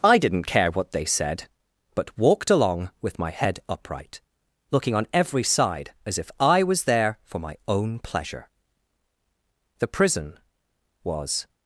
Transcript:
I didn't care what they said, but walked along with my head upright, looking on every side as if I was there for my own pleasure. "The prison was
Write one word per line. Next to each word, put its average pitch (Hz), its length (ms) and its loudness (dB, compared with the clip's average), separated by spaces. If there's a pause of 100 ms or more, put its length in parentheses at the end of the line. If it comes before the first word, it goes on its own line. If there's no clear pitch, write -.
I 233 140 8
didn't 92 280 0
care 90 260 2
what 92 220 -4
they 78 120 -2
said, - 420 -4 (460)
but - 240 -6
walked 139 320 4
along 92 400 2 (120)
with - 180 -6
my 82 100 -4
head 92 300 -2 (100)
upright, - 500 -10 (520)
looking 127 240 2
on 107 180 2
every 165 300 2
side 90 480 0 (140)
as 98 120 -4
if 85 220 -8
I 170 240 4
was 185 200 0
there 110 400 0
for - 140 -12
my 78 180 -8 (120)
own 110 320 -2
pleasure. - 500 -8 (1300)
"The 117 100 -2
prison 80 520 -2 (640)
was 76 420 -6 (200)